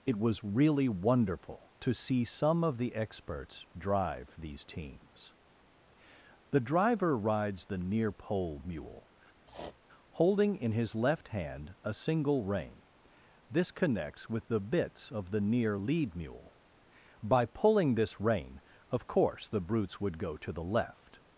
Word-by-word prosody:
It 135 -5 0
was 110 0 +1
really 135 +6 +4
wonderful 110 -2 0
to 130 - +1
see 125 +2 0
some 160 +8 +2
of 155 -8 0
the 120 -2 -2
experts 110 -2 -8
drive 90 -8 -2
these 80 -4 -12
teams. - - -14 1.1
The 140 - +5
driver 180 - +3
rides 105 -4 -1
the 100 - -6
near 105 +4 0
pole 90 -7 -5
mule, 85 -4 -11 1.0
holding 205 +4 +4
in 120 -7 -1
his 115 0 -1
left 130 +8 +1
hand 80 -4 -7
a 105 - -4
single 145 -1 +1
rein. 100 0 -4 0.7
This - - +1
connects - - -1
with 115 -1 -5
the 115 -3 +1
bits 100 - -2
of 100 -4 -7
the 110 +1 0
near 105 0 +2
lead 140 - 0
mule. 80 -7 -12 0.7
By 120 +3 +5
pulling 190 - +4
this 110 -1 0
rein, 85 - 0 0.3
of - - -2
course - - +2
the - - -1
brutes 105 +1 -2
would 100 -5 -3
go - - -5
to - - -8
the - - -7
left. - - -3
110 Hz, 145 wpm, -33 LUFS, 95-130 Hz, 1.1 s, The